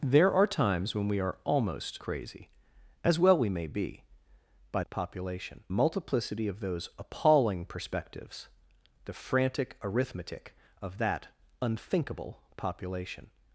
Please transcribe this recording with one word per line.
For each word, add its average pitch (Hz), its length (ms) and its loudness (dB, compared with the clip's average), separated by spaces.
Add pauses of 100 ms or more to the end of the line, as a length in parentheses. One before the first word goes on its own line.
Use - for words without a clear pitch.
There 147 300 6
are 196 140 6
times 98 480 2
when 101 120 0
we 104 120 2
are 92 240 -2
almost 113 600 -2
crazy, - 500 -8 (560)
as 165 160 2
well 185 160 6
we 120 140 2
may 85 160 -2
be, 76 380 -4 (680)
by 98 180 0
population 92 840 -6
multiplicity 113 760 0
of 98 100 -6
those 92 300 -4 (100)
appalling 113 680 4
perspectives, - 840 -8 (560)
the 95 80 -10
frantic 131 680 0
arithmetic - 760 -4 (260)
of 95 160 -8
that 101 300 0 (340)
unthinkable - 800 -2 (140)
population. 92 760 -6 (240)